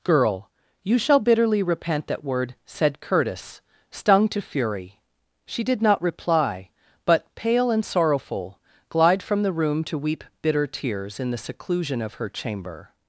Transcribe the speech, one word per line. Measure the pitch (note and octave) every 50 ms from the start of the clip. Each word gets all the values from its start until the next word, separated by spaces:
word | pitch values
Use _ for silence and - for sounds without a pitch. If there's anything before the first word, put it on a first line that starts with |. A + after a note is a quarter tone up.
| _
"Girl, | - E3 C#3+ B2+ A2 G2 F#2+ - _ _ _ _ _ _ _
you | _ F3+ A3+
shall | A#3+ - - C#4+ C#4
bitterly | G#3 A#3+ A3+ G#3+ A#3 A3+ G#3+ G#3
repent | F#3+ E3+ E3+ E3 - E3+ D#3+ D3 -
that | - - - D3+
word!" | C#3 B2+ B2+ B2+ B2 B2+ _ _
said | - - - D#3+ D3 C#3 _
Curtis, | - - F#3+ E3+ C3 A2 F#2 - - - - - _ _ _ _ _ _
stung | - - - A3 G3 G3 G#3+ G#3+
to | - G3+
fury. | - - - C#3+ A#2+ A2 G#2 G2 F#2 F#2 _ _ _ _ _ _ _ _ _ _ _
She | - - - A3+
did | B3 B3+ G3+
not | A3 G#3+ - -
reply, | E3+ F3 E3 - - - E3 D#3+ D3 A2+ F#2+ F#2 F#2+ _ _ _ _ _ _ _ _
but, | - E3+ D3 - _ _
pale | - - A3+ A#3 A#3+ B3 B3
and | A3+ A3 -
sorrowful, | - - F3+ E3 D#3 D3 C3+ - - A#2+ G2+ F2+ F#2 F#2+ _ _ _ _ _ _ _
glide | - D#3+ D#3+ E3+ F#3+ G3
from | - - G#3 G3+ G#3
the | G3 F3
room | D#3+ D#3+ D3+ D3 D#3
to | D#3+ - -
weep | C#3+ C#3+ D#3 D#3 D3+ - - _ _
bitter | - D#3 D3 D3 D3
tears | C#3 - - - B2+ G#2 G2 G2 G2+ - -
in | C3 B2
the | B2
seclusion | A2+ - - B2+ _ - - F3+ F3+ E3+ C#3 C#3 A#2
of | A2+ G#2+ -
her | - A#2 G2+
chamber. | - - - A#2+ G#2 G2+ F2 F2+ E2 D#2 - _ _ _ _